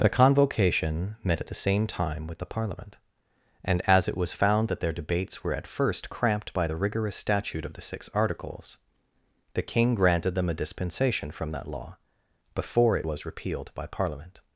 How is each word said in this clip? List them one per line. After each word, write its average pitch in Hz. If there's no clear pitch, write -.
The 107
convocation 107
met 87
at -
the -
same 101
time 78
with 82
the -
parliament -
and 90
as 95
it -
was 87
found 107
that 90
their 80
debates 85
were 82
at 67
first -
cramped 107
by 87
the 80
rigorous 104
statute 98
of 82
the -
six -
articles, -
the 92
king 120
granted 90
them 90
a 82
dispensation 87
from 78
that 76
law, 76
before 120
it 76
was 78
repealed 78
by 73
parliament. 82